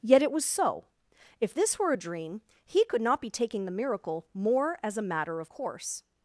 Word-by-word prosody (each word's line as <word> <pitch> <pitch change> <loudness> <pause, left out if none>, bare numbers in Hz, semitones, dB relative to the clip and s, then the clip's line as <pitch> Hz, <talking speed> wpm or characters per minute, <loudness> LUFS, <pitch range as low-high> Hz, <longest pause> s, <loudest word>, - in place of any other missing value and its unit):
Yet 265 +4 +8
it 295 - +2
was 310 -1 +1
so. 370 +1 +2 0.5
If - - -1
this 415 +7 +3
were 385 -7 +2
a 265 - +2
dream, 170 +3 -8 0.2
he 410 +5 +4
could 240 - -1
not 250 +6 +3
be 235 -5 -8
taking 220 -3 -2
the 185 - -6
miracle 180 -7 -3
more 260 - +1
as 215 +1 -3
a 220 - -1
matter 165 -3 -2
of 160 - -12
course. - - -6
225 Hz, 210 wpm, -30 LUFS, 180-290 Hz, 0.5 s, Yet